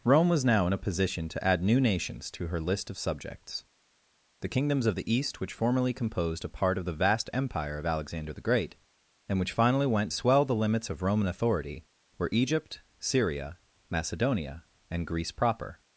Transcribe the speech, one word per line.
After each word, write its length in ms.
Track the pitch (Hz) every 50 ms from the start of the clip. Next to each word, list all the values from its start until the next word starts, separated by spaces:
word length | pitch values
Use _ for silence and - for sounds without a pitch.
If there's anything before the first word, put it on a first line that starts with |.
| _
ROME 260 | 117 135 156 175 175
was 140 | 175 151 127
now 220 | 127 113 104 90
in 80 | 90 98
a 60 | 95
position 500 | - 101 87 90 95 90 - 87 82 78
to 140 | - - -
add 180 | 95 92 85
new 180 | 90 101 117 135
nations 520 | 135 117 98 87 - - 92 - - -
to 160 | - - 90
her 120 | 80 87 82
list 300 | 80 87 95 101 - -
of 80 | 92
subjects. 680 | - - - 78 71 - - - - _ - - - - _ _ _ _ _ _ _ _ _ _ _ _ _ _ _
The 80 | - 90
kingdoms 380 | - 135 143 147 143 139 117
of 80 | 113 90
the 180 | 87 - - 113
East 260 | 123 139 - - -
which 140 | 98 - -
formerly 400 | - 113 120 127 131 127 127 120
composed 500 | - 120 110 - - 85 82 82 - -
a 60 | -
part 300 | - - 98 92 92 95
of 60 | 90
the 120 | 90 80
vast 320 | 76 92 98 107 110 - - -
empire 440 | 127 139 123 - 82 73 73 73
of 80 | 76 76
Alexander 480 | 82 80 80 76 - - 80 78 78 73
the 80 | 76
Great, 340 | - 110 123 113 85 - - _ _ _ _ _ _ _ _ _ _ -
and 100 | 98 95
which 120 | 90 -
finally 360 | - - 113 120 131 139 143
went 240 | 135 113 104 104 82
swell 320 | - - - 123 131 143 143
the 120 | 131 123
limits 340 | 107 110 107 110 113 - -
of 120 | 80 71
Roman 260 | 92 95 104 107 101
authority, 580 | 92 - - 117 117 104 80 71 71 73 - - _ _ _ _ _ _
were 100 | - 87 80 -
Egypt, 480 | 113 127 123 156 156 - - - - _ _ _ _
Syria, 580 | - - - 131 113 87 73 71 69 71 85 _ _ _ _ _ _ _
Macedonia, 760 | 87 82 80 - - 80 117 139 131 92 76 67 69 80 - _ _ _ _ _
and 180 | 85 85 82
Greece 240 | - 85 85 82 -
proper. 480 | - - 123 117 113 - - - - _ _ _ _